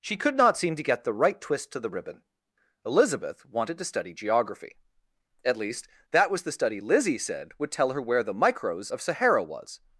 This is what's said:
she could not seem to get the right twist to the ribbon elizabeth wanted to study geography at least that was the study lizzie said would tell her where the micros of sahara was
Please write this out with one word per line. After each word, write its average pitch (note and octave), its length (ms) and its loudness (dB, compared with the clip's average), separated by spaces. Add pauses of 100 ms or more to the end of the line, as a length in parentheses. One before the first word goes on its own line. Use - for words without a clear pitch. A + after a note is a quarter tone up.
she G#3+ 160 -8
could C#4+ 180 0
not B3 220 6
seem E3 180 -2
to D3+ 80 -10
get B2 200 2
the A#2 100 -2
right D#3+ 260 2
twist - 320 -4
to C3+ 80 -8
the A2 100 -4
ribbon F2 340 -10 (600)
elizabeth C3 640 0
wanted A2+ 320 -4
to F3+ 80 -8
study F2 280 -6
geography G#2+ 640 -2 (680)
at B2 120 2
least A2 300 -8 (220)
that F3 220 4
was F#3 100 -2
the D#3 100 -8
study G#2+ 300 -2
lizzie D3 400 2
said D2 400 -8
would D3 140 -4
tell C3 180 2
her C#3 100 -4
where A#2+ 220 0
the G2+ 120 -6
micros G#2 560 0
of B2 120 -6
sahara E3+ 420 2
was - 360 -12 (200)